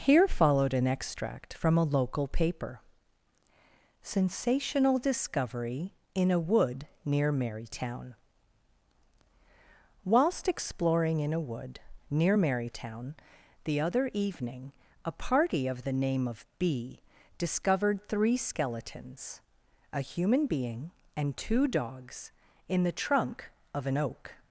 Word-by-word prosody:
Here 320 +8 +9
followed 140 - +4
an 130 0 +3
extract 130 +1 -4
from 165 0 +2
a 165 - +5
local 140 -1 0
paper: 165 +3 -2 1.2
"Sensational 260 - +2
Discovery 140 - -2 0.2
in 185 -1 +3
a 175 - +4
Wood 150 - +2 0.2
near 145 0 +2
Marytown 120 0 -5 1.9
"Whilst 260 - +4
exploring 165 - +1
in 150 +1 -1
a 165 - 0
wood, 115 - -9 0.3
near 170 +8 +4
Marytown, 120 - -2 0.5
the 150 -2 0
other 245 - +1
evening, 140 -11 -4 0.3
a 165 - -3
party 260 - +2
of 130 -1 -4
the 135 0 -2
name 135 -1 +1
of 115 -2 -9
B 130 -9 -2 0.4
discovered 195 +4 +1
three 220 +3 +3
skeletons 120 - -5 0.5
a 140 - -2
human 190 - +2
being 130 - -3 0.2
and 145 -2 -2
two 250 +6 +2
dogs 130 - -5 0.4
in 185 -1 +2
the 175 -1 -1
trunk 270 -4 0 0.2
of 140 -1 -4
an 135 +1 +1
oak. 145 -4 -4
150 Hz, 115 wpm, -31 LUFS, 130-200 Hz, 1.9 s, Here